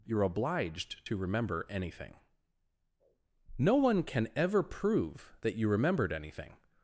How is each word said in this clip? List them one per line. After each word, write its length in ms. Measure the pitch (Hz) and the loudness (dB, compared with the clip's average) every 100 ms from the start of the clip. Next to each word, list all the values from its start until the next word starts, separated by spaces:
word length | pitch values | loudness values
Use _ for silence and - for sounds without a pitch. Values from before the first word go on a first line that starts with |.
You're 180 | - 110 | 0 2
obliged 800 | 98 87 131 175 90 80 - - - | 2 2 0 0 -2 -6 -10 -10 -6
to 120 | 104 | -4
remember 480 | 92 107 110 85 - | 0 0 0 -4 -4
anything. 460 | 98 90 - 52 - _ _ _ _ _ _ _ _ _ _ _ _ - - | -6 -6 -8 -16 -16 _ _ _ _ _ _ _ _ _ _ _ _ -12 0
No 180 | 151 277 | 4 6
one 280 | 262 202 | 4 2
can 260 | - 120 113 - | 0 -2 -2 0
ever 280 | 175 208 | 2 2
prove 720 | - - 202 208 82 - - - | 0 -2 0 0 -2 -8 -20 -4
that 140 | 113 98 | -4 0
you 120 | 107 | 2
remembered 460 | 104 147 190 92 | 2 2 0 -2
anything. 440 | 80 76 - - - _ _ | -4 -8 -12 -16 -20 _ _